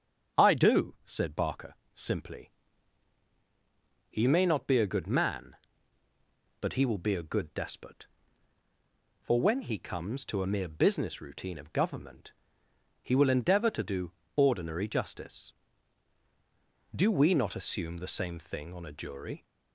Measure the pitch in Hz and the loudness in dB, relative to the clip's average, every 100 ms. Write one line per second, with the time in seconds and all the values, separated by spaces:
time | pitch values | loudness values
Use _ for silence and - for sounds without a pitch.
0 | _ _ _ - 196 139 196 254 - - | _ _ _ 4 6 6 6 4 0 -10
1 | - - 82 78 80 73 - - _ - | -10 -4 -2 0 -2 -4 -12 -18 _ -8
2 | - 90 - 67 - _ _ _ _ _ | -2 -2 -4 -14 -14 _ _ _ _ _
3 | _ _ _ _ _ _ _ _ _ _ | _ _ _ _ _ _ _ _ _ _
4 | _ - 123 165 185 156 - 127 104 101 | _ 0 4 4 4 0 2 2 2 0
5 | 87 131 151 69 65 - _ _ _ _ | 0 0 0 -4 -12 -20 _ _ _ _
6 | _ _ _ _ _ _ 98 127 131 101 | _ _ _ _ _ _ -4 0 0 2
7 | 104 92 80 107 82 - 85 - - - | 0 0 0 -2 -2 -6 -6 -8 -14 -18
8 | - _ _ _ _ _ _ _ _ _ | -20 _ _ _ _ _ _ _ _ _
9 | _ _ - 120 160 262 156 104 - 90 | _ _ 0 2 2 0 -2 -6 -4 -4
10 | 90 135 - 98 95 101 90 78 175 202 | -4 -4 -4 -2 0 -2 -4 2 2 2
11 | 95 - 71 - 98 80 71 135 165 139 | -4 -6 -12 -10 -8 -8 -6 -2 -2 -4
12 | 69 - - _ _ _ _ _ _ _ | -12 -16 -20 _ _ _ _ _ _ _
13 | - 131 139 131 120 202 220 - 98 95 | 0 2 4 4 2 2 2 -2 -2 -2
14 | 87 _ _ - 139 104 82 80 110 139 | -4 _ _ 4 4 4 -4 -4 -2 -2
15 | - - - - - _ _ _ _ _ | -4 -10 -12 -12 -16 _ _ _ _ _
16 | _ _ _ _ _ _ _ _ _ 98 | _ _ _ _ _ _ _ _ _ 0
17 | 208 170 156 170 107 98 - - 82 87 | 2 6 6 6 2 -2 -4 -2 -4 -4
18 | 90 - 90 85 - 78 78 90 82 76 | -4 -2 -2 -6 -8 -8 -8 -10 -10 -10
19 | 76 69 87 135 _ _ _ | -10 -8 -8 -10 _ _ _